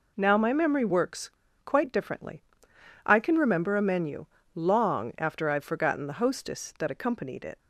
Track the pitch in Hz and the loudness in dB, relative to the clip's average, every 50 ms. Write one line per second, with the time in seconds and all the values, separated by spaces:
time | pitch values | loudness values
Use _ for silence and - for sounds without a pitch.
0 | _ _ _ - 196 196 202 214 220 226 262 302 339 302 285 285 240 196 175 180 | _ _ _ 0 4 4 6 6 4 2 2 2 2 2 2 2 2 2 2 2
1 | 160 - - - - - _ _ _ _ _ _ _ - - 190 233 254 - 208 | 0 0 -4 -14 -14 -14 _ _ _ _ _ _ _ 0 0 0 0 2 -2 -4
2 | 185 - - - - - - 147 _ _ _ _ _ _ _ - - - - - | -2 -2 -10 -10 -10 -14 -14 -16 _ _ _ _ _ _ _ -20 -20 -20 -20 -8
3 | _ - 208 220 214 - 330 320 302 240 190 165 170 196 202 208 202 196 185 180 | _ 4 4 4 6 2 2 4 4 2 2 2 0 0 0 0 2 0 0 0
4 | 170 147 143 - 156 _ _ _ _ _ _ 170 160 180 202 233 233 185 147 110 | -2 -4 -6 -10 -12 _ _ _ _ _ _ -4 0 2 2 2 2 2 0 -2
5 | 107 120 - - 160 156 - - 160 151 147 147 - - 165 160 165 147 - - | -4 -6 -6 -4 -6 -6 -4 -2 -2 -2 -2 -2 -4 -6 -4 0 0 0 0 -2
6 | 143 139 147 - 233 262 254 - - - 127 - - - - _ 160 147 135 _ | -6 -8 -4 -2 -2 -2 -2 -4 -8 -10 -10 -10 -10 -14 -8 _ -6 -6 -6 _
7 | - 247 240 - 151 131 127 120 - 82 - _ _ | -4 -4 -4 -4 -6 -10 -10 -10 -12 -12 -14 _ _